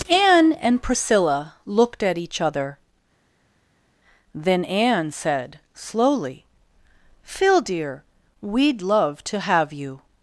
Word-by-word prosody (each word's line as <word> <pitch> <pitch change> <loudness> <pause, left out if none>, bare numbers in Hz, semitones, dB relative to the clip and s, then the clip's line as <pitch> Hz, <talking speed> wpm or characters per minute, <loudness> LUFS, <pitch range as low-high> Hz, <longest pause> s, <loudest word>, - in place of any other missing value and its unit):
Anne 350 -3 +6
and 245 -4 0
Priscilla 170 - 0
looked 235 +3 0
at 185 -4 0
each 170 0 -7
other. 140 -3 -3 1.5
Then 180 +1 -1
Anne 195 -3 0
said 145 -1 -5 0.2
slowly, 255 +5 -2 0.7
"Phil 385 -2 +2
dear, 150 - -7 0.4
we'd 245 +3 0
love 185 -7 0
to 210 - -5
have 170 -6 +1
you. 140 -2 -12
190 Hz, 105 wpm, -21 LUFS, 150-240 Hz, 1.5 s, Anne